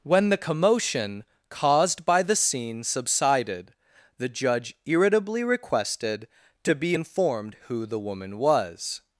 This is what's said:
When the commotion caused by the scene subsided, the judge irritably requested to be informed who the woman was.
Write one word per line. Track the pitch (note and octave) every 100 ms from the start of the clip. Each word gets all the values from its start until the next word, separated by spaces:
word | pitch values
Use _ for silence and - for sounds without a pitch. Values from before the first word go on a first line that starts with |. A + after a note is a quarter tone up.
When | C#3+ F#3 G#3
the | G3
commotion | - D#3+ F#3+ A#3 - B2+ G#2 G2+ - _ _
caused | - D3 D3 F3+ - E3+
by | F3+
the | F#3 G#3+
scene | - C3+ A#2 A2+
subsided, | A2+ C3+ B2 - C#3 C#3 G#2+ F2+ F#2 _ _ _ _ _
the | B2
judge | A#2 C3 A#2+ A#2 - -
irritably | E3 G3 G#3+ G3+ A#3
requested | A#3+ B3 - A#2 G#2 - A2+ G#2+ A2+ _ _ _
to | -
be | D3 F3
informed | E3+ D#3+ - F3 A2+ G#2+ - -
who | A#2+ A2
the | A2
woman | G#2 F#2+ F#2+ G2+
was. | C#3+ C#3+ F2+ E2+ - - _